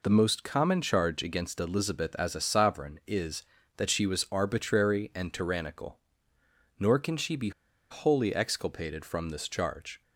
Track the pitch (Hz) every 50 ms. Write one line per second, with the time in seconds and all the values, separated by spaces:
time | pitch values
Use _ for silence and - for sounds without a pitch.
0 | - 98 104 107 110 110 - - _ - - 139 151 180 190 180 - - - 95
1 | 85 85 80 - - 85 82 87 87 - - - 87 85 90 101 101 101 85 69
2 | 82 80 - - 87 90 - 80 - - - 107 107 101 92 - 71 73 76 -
3 | _ - 104 98 85 80 78 - - _ _ _ _ _ _ - 98 - - -
4 | 104 98 92 87 - - 101 95 98 101 113 110 - - - 107 104 104 104 101
5 | 107 - _ 92 90 - - - 90 85 90 85 80 73 - - - - - _
6 | _ _ _ _ _ _ _ _ _ _ _ _ _ _ _ _ 95 107 123 143
7 | - - 165 147 - - 165 139 123 101 - _ _ _ _ _ _ _ - -
8 | - 151 147 135 117 101 - 92 113 - - - - 90 - - 85 78 76 80
9 | 80 - - 85 82 82 76 73 - - - - 90 76 - - - - - -
10 | _ _ _